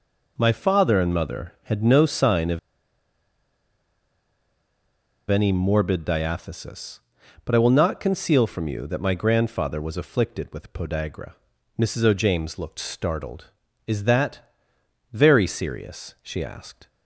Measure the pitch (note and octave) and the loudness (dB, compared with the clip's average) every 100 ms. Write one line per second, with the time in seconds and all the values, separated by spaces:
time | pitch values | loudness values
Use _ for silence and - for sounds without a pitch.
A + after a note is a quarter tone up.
0 | _ _ _ - A#2 A2+ F#3+ G3 E3 G2+ | _ _ _ 0 2 2 2 2 4 4
1 | F2 F2 D#2 - F2+ _ - G#2+ A2+ C3+ | 2 0 -2 -6 -10 _ -6 0 4 4
2 | D#3 - B2+ F2+ E2 E2 _ _ _ _ | 4 2 2 2 0 -4 _ _ _ _
3 | _ _ _ _ _ _ _ _ _ _ | _ _ _ _ _ _ _ _ _ _
4 | _ _ _ _ _ _ _ _ _ _ | _ _ _ _ _ _ _ _ _ _
5 | _ _ - G2+ G#2 F#2 F#2 G#2 F#2 F2+ | _ _ -2 2 2 2 2 2 2 -2
6 | D#2 D#2+ D#2+ E2+ - F2+ - - - - | 0 -2 -2 -6 -8 -14 -14 -16 -18 -20
7 | _ _ _ - - A#2 A#2 C3 F3+ A3 | _ _ _ -14 0 4 6 4 4 0
8 | G3 F#3+ - C#3+ A2+ - D#2+ A#1 C#2+ F2 | -2 -2 2 2 2 -2 -6 -6 -6 -4
9 | F#2+ F2+ A2 A2+ A#2 - C#2+ D2+ D#2 E2 | -2 0 2 2 0 -2 -4 -4 -6 -6
10 | - - A#2 - D#2 D#2 - - D#2+ D#2 | -6 -2 -2 -4 -10 -12 -14 -10 -6 -4
11 | D#2 - - _ _ _ _ - A2+ A#2+ | -6 -10 -18 _ _ _ _ -4 -4 2
12 | A2+ G2 G#2+ F2 D#2+ - D#2 - - - | 0 2 0 0 -4 -8 -10 -10 -14 -6
13 | F#2 D#2+ C2 B1 - _ _ _ - G#2 | -6 -4 -8 -14 -20 _ _ _ -6 -2
14 | G2+ B2 C#3+ - _ _ _ _ _ _ | 2 2 0 -6 _ _ _ _ _ _
15 | _ A2 D3+ C3+ F2+ - E2 A#1 G1+ - | _ 2 6 6 2 -2 -6 -8 -12 -16
16 | - _ - F#2 C2 - - - - _ | -20 _ -10 -6 -6 -10 -18 -20 -20 _